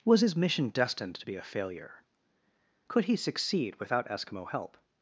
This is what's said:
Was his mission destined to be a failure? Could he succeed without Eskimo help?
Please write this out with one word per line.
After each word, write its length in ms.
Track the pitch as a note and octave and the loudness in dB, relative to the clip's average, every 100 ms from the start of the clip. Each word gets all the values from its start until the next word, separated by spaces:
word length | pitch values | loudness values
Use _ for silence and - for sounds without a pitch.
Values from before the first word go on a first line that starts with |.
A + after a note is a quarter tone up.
Was 180 | - A3+ | 6 6
his 140 | A3+ | 6
mission 340 | E3 F3 - B2+ | 4 2 2 0
destined 440 | - B2 - F#2+ | 2 0 0 -6
to 120 | F2 - | -8 -8
be 100 | F#2+ | -10
a 60 | |
failure? 640 | - G#2+ F#2+ F2 - - _ _ _ _ _ _ _ _ _ | -6 -6 -6 -8 -14 -20 _ _ _ _ _ _ _ _ _
Could 160 | A#3+ | 0
he 120 | G3+ A3+ | 2 0
succeed 600 | - - - F#3+ A2 - | 0 -4 -2 0 -2 -6
without 320 | G2+ B2 - | -2 -2 0
Eskimo 420 | G#2 - G2 F2+ | -8 -8 -10 -6
help? 300 | C3+ F2 _ _ _ | -6 -8 _ _ _